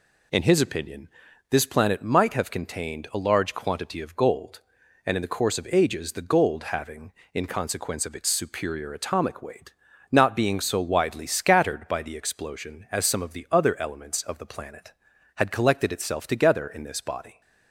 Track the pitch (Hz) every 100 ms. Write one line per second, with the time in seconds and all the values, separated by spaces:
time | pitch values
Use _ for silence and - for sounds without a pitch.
0 | _ _ _ 98 85 170 131 85 73 71
1 | - - - _ _ 135 - 131 107 95
2 | 104 156 220 135 101 95 85 95 82 78
3 | - 104 95 104 95 - - 90 87 82
4 | 78 - 127 69 - - _ _ _ _
5 | - 92 87 - 110 - 82 180 156 80
6 | 85 - 87 165 127 80 - 80 73 78
7 | 85 _ _ - 90 - 85 95 - 123
8 | - 71 - - 87 - 87 80 73 71
9 | - 190 139 - - - - _ _ _
10 | _ 135 131 110 104 98 - 98 87 90
11 | 80 76 78 - - 185 127 73 - 85
12 | 80 78 - - 80 71 78 78 104 101
13 | - 98 85 87 - 170 151 - 78 71
14 | 73 - - 82 80 - 71 - - _
15 | _ _ _ - 101 - 123 135 98 87
16 | - 78 - 120 156 127 73 78 73 67
17 | - 64 - _ _ _ _